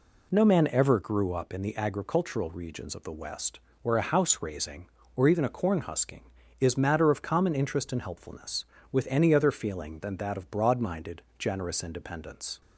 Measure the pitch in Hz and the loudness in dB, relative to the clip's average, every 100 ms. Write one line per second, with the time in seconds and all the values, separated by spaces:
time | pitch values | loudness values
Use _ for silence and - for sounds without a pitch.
0 | _ _ _ 190 220 180 151 127 139 113 | _ _ _ 4 6 6 6 4 4 4
1 | - 104 95 87 - 92 101 110 107 101 | 2 0 0 -2 -6 -6 -4 -2 -4 -4
2 | 98 170 170 113 82 87 85 78 80 - | -2 -2 -2 -4 -6 -6 -10 -10 -12 -10
3 | - 78 76 - - - _ _ 117 113 | -10 -10 -10 -8 -10 -12 _ _ 0 0
4 | 107 170 180 - 80 76 - 73 90 _ | 2 0 2 0 -2 -8 -10 -10 -18 _
5 | _ - 135 170 131 - 180 196 - 80 | _ 2 4 4 0 0 0 0 -2 -6
6 | - - - _ _ _ 131 131 139 156 | -6 -10 -20 _ _ _ 2 4 2 4
7 | 160 139 - 165 190 143 139 147 - 123 | 4 2 0 0 2 0 0 -2 -2 -4
8 | 95 - - - - - - - _ 135 | -4 -10 -14 -16 -10 -10 -10 -20 _ -2
9 | 131 135 165 147 143 - 107 92 78 80 | 0 2 6 6 4 0 -6 -6 -10 -8
10 | 104 95 101 98 85 104 113 123 110 82 | -8 -6 -4 -6 -6 0 2 2 -2 -6
11 | 80 85 _ _ 110 95 87 82 85 82 | -10 -14 _ _ -6 -4 -4 -6 -8 -10
12 | - 82 - - - - _ | -10 -12 -12 -14 -14 -14 _